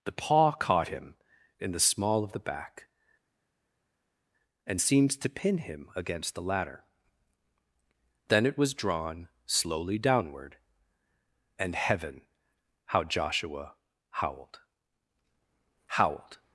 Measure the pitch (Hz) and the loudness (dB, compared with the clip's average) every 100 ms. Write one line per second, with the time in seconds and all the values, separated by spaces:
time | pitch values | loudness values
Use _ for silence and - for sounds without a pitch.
0 | - - - 156 156 147 - 90 78 69 | -6 -8 2 6 6 2 2 2 2 -6
1 | - - _ _ _ _ 95 87 - - | -12 -20 _ _ _ _ -6 2 2 2
2 | 101 110 107 101 - 73 - - - _ | 2 2 0 -6 -6 -8 -10 -18 -20 _
3 | _ _ _ _ _ _ _ _ _ _ | _ _ _ _ _ _ _ _ _ _
4 | _ _ _ _ _ _ - 92 - 139 | _ _ _ _ _ _ -6 -2 4 4
5 | 139 - 127 - 196 185 101 76 71 92 | 4 0 -6 -2 -2 -2 -4 -12 -8 -8
6 | 87 85 - - 90 95 78 67 _ _ | -6 -6 -6 -6 -2 -2 -2 -10 _ _
7 | _ _ _ _ _ _ _ _ _ _ | _ _ _ _ _ _ _ _ _ _
8 | _ _ - 107 123 143 139 139 101 82 | _ _ 2 4 4 2 0 0 -2 -2
9 | 80 82 87 _ - - 85 80 87 110 | -4 -8 -14 _ -4 -2 0 -2 -2 0
10 | 131 127 80 69 69 - _ _ _ _ | 2 2 0 -10 -16 -20 _ _ _ _
11 | _ _ _ _ _ - 95 87 - 95 | _ _ _ _ _ -6 -4 -2 0 0
12 | 80 67 _ _ _ _ _ _ - 95 | 0 -12 _ _ _ _ _ _ 0 0
13 | 80 - 78 - 85 71 73 - _ _ | 0 -2 0 -2 -4 -8 -12 -18 _ _
14 | _ - 76 67 67 - _ _ _ _ | _ -4 -4 -6 -18 -20 _ _ _ _
15 | _ _ _ _ _ _ _ _ _ - | _ _ _ _ _ _ _ _ _ 2
16 | 87 71 - - _ | 2 2 -14 -20 _